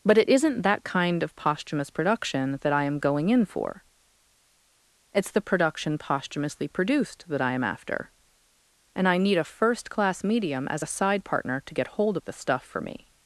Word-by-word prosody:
But 215 Hz, +1 st, +7 dB
it 220 Hz, -, +7 dB
isn't 270 Hz, -2 st, +4 dB
that 200 Hz, +1 st, +3 dB
kind 175 Hz, -2 st, +1 dB
of -, -, -3 dB
posthumous 150 Hz, -1 st, -2 dB
production 145 Hz, -8 st, 0 dB
that 150 Hz, -1 st, +1 dB
I 145 Hz, 0 st, +3 dB
am 145 Hz, +1 st, -2 dB
going 145 Hz, +5 st, +1 dB
in 240 Hz, -1 st, +6 dB
for. 435 Hz, -, -7 dB, 1.3 s
It's 200 Hz, -2 st, +1 dB
the 220 Hz, -, +2 dB
production 160 Hz, -5 st, 0 dB
posthumously 145 Hz, 0 st, -4 dB
produced 215 Hz, -, -1 dB
that 140 Hz, -4 st, -2 dB
I 125 Hz, -1 st, +2 dB
am 130 Hz, 0 st, -1 dB
after, -, -, -4 dB, 0.8 s
and 185 Hz, 0 st, +2 dB
I 180 Hz, -1 st, +5 dB
need 195 Hz, +1 st, +4 dB
a 165 Hz, -, +3 dB
first 225 Hz, +9 st, 0 dB
class 195 Hz, -4 st, 0 dB
medium 185 Hz, -, 0 dB
as 155 Hz, 0 st, -3 dB
a 155 Hz, -, -4 dB
side 195 Hz, +3 st, +1 dB
partner 130 Hz, +2 st, -2 dB
to 160 Hz, -, -15 dB
get 205 Hz, -, -3 dB
hold 210 Hz, 0 st, +2 dB
of -, -, -5 dB
the -, -, -9 dB
stuff -, -, -2 dB
for -, -, -7 dB
me." -, -, -12 dB
175 Hz, 190 wpm, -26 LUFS, 145-210 Hz, 1.3 s, But